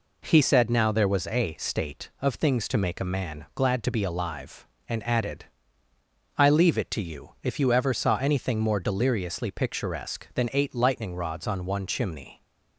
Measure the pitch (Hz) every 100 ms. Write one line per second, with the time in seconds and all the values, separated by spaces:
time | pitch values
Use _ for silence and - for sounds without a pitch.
0 | _ _ - 156 - 131 113 117 110 107
1 | 98 98 - 120 92 - - - 78 -
2 | - _ 139 - 151 127 - 113 92 -
3 | 90 95 90 76 - - 131 123 120 107
4 | 98 85 87 76 65 - - _ - 113
5 | 120 117 104 73 - _ _ _ _ _
6 | _ _ _ - 143 151 180 107 95 -
7 | 85 73 67 - 139 - 131 123 131 123
8 | 135 107 139 143 - 110 110 104 92 98
9 | 131 113 87 - 110 - 127 - 98 80
10 | - - - - 120 139 143 123 123 131
11 | 95 87 85 80 - 92 90 98 95 -
12 | 104 76 - - _ _ _